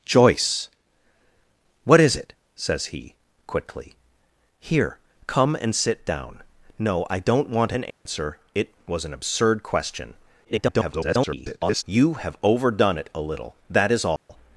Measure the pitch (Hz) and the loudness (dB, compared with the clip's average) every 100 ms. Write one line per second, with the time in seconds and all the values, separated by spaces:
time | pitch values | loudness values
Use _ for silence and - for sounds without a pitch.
0 | - 127 120 - - - - _ _ _ | 4 6 6 6 -4 -4 -8 _ _ _
1 | _ _ _ _ _ _ _ _ 113 160 | _ _ _ _ _ _ _ _ 4 6
2 | 151 - - - _ - - 76 - 69 | 6 2 -8 -20 _ -10 -4 -4 -4 -10
3 | 60 _ _ _ - 76 - - - _ | -14 _ _ _ -6 -6 -6 -16 -16 _
4 | _ _ _ _ _ _ - 160 87 - | _ _ _ _ _ _ -2 0 0 -4
5 | _ _ - - 135 160 113 104 117 110 | _ _ -4 0 2 0 -2 -2 -2 -2
6 | - 73 64 - - _ - - 107 87 | -4 -6 -8 -18 -20 _ -20 -6 -2 -2
7 | - 95 107 123 - 113 113 87 - _ | -2 -2 2 0 0 0 0 -2 -8 _
8 | - - 76 - _ 98 110 _ - 85 | -12 -6 -6 -8 _ -4 -4 _ -6 -6
9 | 78 67 - - 113 110 - 82 - - | -6 -8 -6 0 2 0 -2 -4 -4 -12
10 | 58 - _ _ _ - - - 80 82 | -14 -18 _ _ _ -2 0 0 -2 -4
11 | 82 - - 67 64 - 90 107 - 104 | 0 0 0 -4 -10 -4 -2 -2 0 2
12 | 151 139 87 73 101 120 127 101 104 82 | 2 2 -8 0 2 2 0 2 2 2
13 | - 78 76 76 58 _ _ 92 104 117 | -6 -8 -6 -6 -10 _ _ 2 2 2
14 | 95 78 _ - - | 0 -4 _ -20 -20